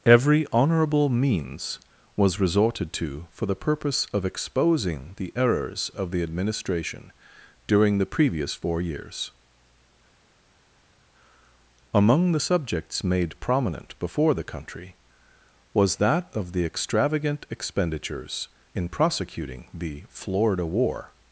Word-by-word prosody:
Every 140 +6 +8
honorable 150 +3 +4
means 115 - -1 0.4
was 100 -1 +3
resorted 100 -1 +2
to 80 +1 -5
for 95 +7 -5
the 100 -2 -1
purpose 150 +3 0
of 100 -2 -1
exposing 95 - 0
the 95 -3 -6
errors 125 -1 0
of 95 -2 -5
the 90 -1 -1
Administration 90 0 -3 0.5
during 105 -1 +5
the 95 - +1
previous 85 - +1
four 85 0 -2
years. 80 -5 -6 2.6
Among 130 - +6
the 155 - +1
subjects 140 - -1
made 90 -3 0
prominent 125 - -2
before 150 - +2
the - - -5
country, 90 +1 -12 0.8
was 100 -2 +4
that 160 - +1
of 95 -5 -4
the 90 -2 0
extravagant 145 - 0
expenditures 80 -8 -4 0.2
in 85 - -3
prosecuting 80 - -2
the 80 -4 -7
"Florida 95 -2 0
War." 100 +10 -1
100 Hz, 115 wpm, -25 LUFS, 85-135 Hz, 2.6 s, Every